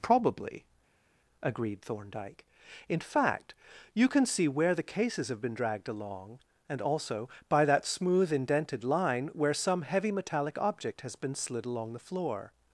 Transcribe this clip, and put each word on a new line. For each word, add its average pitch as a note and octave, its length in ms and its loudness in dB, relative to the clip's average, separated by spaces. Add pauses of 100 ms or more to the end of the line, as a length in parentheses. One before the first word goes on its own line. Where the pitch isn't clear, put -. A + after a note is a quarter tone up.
"Probably," - 640 2 (760)
agreed A2 400 -4
Thorndyke. G#2 640 -10 (420)
"In E3 140 -2
fact, - 520 0 (400)
you A#3+ 140 6
can C4+ 180 6
see F3 220 2
where D#3 260 4
the - 80 0
cases G3+ 460 -2
have A2+ 140 -4
been A#2+ 120 -2
dragged G#2+ 360 -2
along, G#2 500 -10 (300)
and C#3 100 -4
also, B2 480 -2 (220)
by D3+ 160 6
that C#3+ 180 4
smooth F3+ 480 2
indented C#3+ 500 0
line, C#3 520 0
where D3 200 2
some F3+ 280 0
heavy F#3 300 0
metallic D#3 460 -2
object - 440 -2
has B2 120 -10
been C3+ 220 -6
slid A#2 300 -6
along A2+ 260 -4
the A#2+ 80 -10
floor. C3 540 -6 (200)